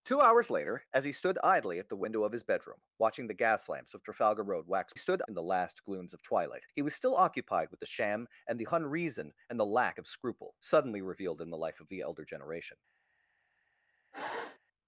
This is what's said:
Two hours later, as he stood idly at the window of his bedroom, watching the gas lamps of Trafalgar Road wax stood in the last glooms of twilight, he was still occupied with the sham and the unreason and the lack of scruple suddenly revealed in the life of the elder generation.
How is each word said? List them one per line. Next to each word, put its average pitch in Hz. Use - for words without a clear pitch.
Two 269
hours 233
later, 92
as 135
he 143
stood 185
idly 127
at 98
the 110
window 110
of 104
his 117
bedroom, -
watching 110
the 104
gas 110
lamps 71
of 101
Trafalgar 107
Road 90
wax 90
stood 180
in 107
the 85
last 90
glooms 92
of 87
twilight, 85
he 147
was 147
still 262
occupied 110
with -
the -
sham 107
and 120
the 113
unreason 147
and 120
the 107
lack 104
of -
scruple -
suddenly 131
revealed 90
in 82
the 82
life 80
of 80
the 92
elder 78
generation. 78